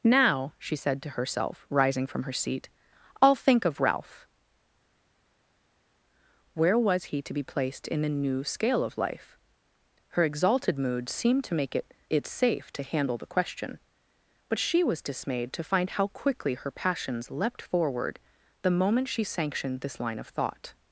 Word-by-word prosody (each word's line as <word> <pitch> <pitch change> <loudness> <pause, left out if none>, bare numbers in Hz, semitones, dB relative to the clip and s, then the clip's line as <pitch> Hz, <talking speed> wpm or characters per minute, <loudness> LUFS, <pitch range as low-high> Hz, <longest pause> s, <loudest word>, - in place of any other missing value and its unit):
"Now," 230 - +6
she 155 - -4
said 140 -2 -1
to 150 - -7
herself, 125 0 -3
rising 135 -1 +3
from 140 - -4
her 130 -1 -6
seat, 130 0 -2 0.5
"I'll 275 0 +10
think 245 -4 +4
of 160 -5 +1
Ralph." - - 0 2.3
Where 170 +7 +4
was 190 -6 +3
he 145 -1 -4
to - - -8
be 145 - -2
placed 135 0 -4
in 150 -2 -1
the 150 - 0
new 140 -2 -1
scale 230 - +1
of - - -5
life? - - -4 0.7
Her 175 - +3
exalted 180 - +2
mood 125 -2 -2
seemed 255 +3 +2
to 175 - -3
make 140 -4 -1
it - - -3 0.2
it 150 -2 +1
safe 250 -3 0
to 140 - -5
handle 135 -3 -1
the - - -12
question. 180 -1 -2 0.7
But - - -1
she 345 +1 +4
was 170 - 0
dismayed 125 -3 -4
to 165 - -4
find 180 +2 +1
how 195 0 0
quickly 240 - -1
her 140 +3 -6
passions 130 -11 -2
leapt 230 +6 -2
forward 150 -8 -1 0.4
the 185 - +3
moment 200 +9 +3
she 230 -3 0
sanctioned 145 -8 -3
this 140 -1 -7
line 115 -2 -3
of - - -10
thought. - - -4
150 Hz, 165 wpm, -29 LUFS, 135-195 Hz, 2.3 s, I'll